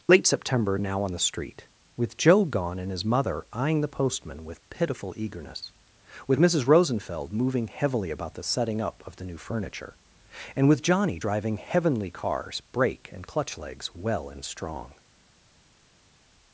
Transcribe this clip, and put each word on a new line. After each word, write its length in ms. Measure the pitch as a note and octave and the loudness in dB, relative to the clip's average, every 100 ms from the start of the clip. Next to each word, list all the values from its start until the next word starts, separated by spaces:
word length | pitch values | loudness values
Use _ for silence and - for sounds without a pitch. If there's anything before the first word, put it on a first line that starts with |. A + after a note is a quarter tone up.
| - | 8
Late 180 | F#3+ | 6
September 540 | - C#3 - B2 G2+ G2 | 6 0 2 2 2 2
now 240 | G2+ G2 | 0 0
on 80 | G2 | 0
the 80 | F2 | 0
Street, 480 | - - C#2 - - _ _ | -2 -2 -8 -10 -20 _ _
with 220 | - A#2 - | -4 -4 4
Joe 260 | D#3 G3+ | 6 6
gone 360 | F3 G#2 F2 F#2 | 4 0 -2 -4
and 100 | F#2+ | -4
his 160 | F#2 | -2
mother 400 | G#2+ B2 G#2+ D2+ - | 0 2 2 -4 -6
eyeing 280 | A2+ C#3+ D#3 | -2 0 0
the 60 | D3 | -2
postman 560 | - C3+ - E2+ C#2+ | 0 0 0 -8 -10
with 240 | D#2+ - _ | -10 -12 _
pitiful 420 | - E3 B2+ G2 | -2 -2 -2 -6
eagerness; 560 | G#2 A2 F2 C#2 - - _ _ _ - - - | -6 -6 -6 -12 -12 -14 _ _ _ -20 -14 0
with 120 | C3 | 4
Missus 280 | F3 D#3+ B2 | 4 4 6
Rosenfeld 640 | D#3+ D#3+ A2+ - E2 C#2+ | 6 6 0 -4 -6 -4
moving 360 | G#2 B2+ C3 A2 | -2 0 0 -4
heavily 420 | - C#3+ B2+ F2+ | -2 0 0 -2
about 240 | D#2 E2 | -4 -6
the 100 | - | -6
setting 380 | - - A2+ G#2+ | -4 -2 0 0
up 220 | G2 - | -2 -4
of 120 | - - | -16 -10
the 80 | |
new 120 | F#2 E2 | -10 -10
furniture; 600 | - A2+ D#2+ - - - _ _ - - - | -6 -4 -4 -8 -12 -16 _ _ -20 -16 -8
and 120 | - C3+ | 4 6
with 140 | D3+ | 6
Johnny 380 | E3+ F#3 G3 E2+ | 4 2 2 0
driving 400 | G#2+ G#2 A2 G#2 | -2 0 -2 -4
heavenly 540 | - F3+ E3 A#2+ F#2+ | 0 2 2 0 -2
cars, 500 | - G2+ C#2 - - - | -4 -4 -4 -4 -12 -8
brake 380 | A#2+ B2+ - - | 0 0 0 -14
and 160 | F#2+ F2+ | -14 -6
clutch 300 | D3+ C#3 - | -6 -6 -10
legs 340 | D2 C#2 - | -12 -10 -12
well 360 | E2+ G#2 G2 C#2+ | -6 -2 -2 -4
and 160 | C#2 | -12
Strong. 480 | - - E2+ D2 A#1+ - _ _ _ _ _ _ _ _ _ _ _ _ _ _ _ | -12 -10 -8 -8 -12 -20 _ _ _ _ _ _ _ _ _ _ _ _ _ _ _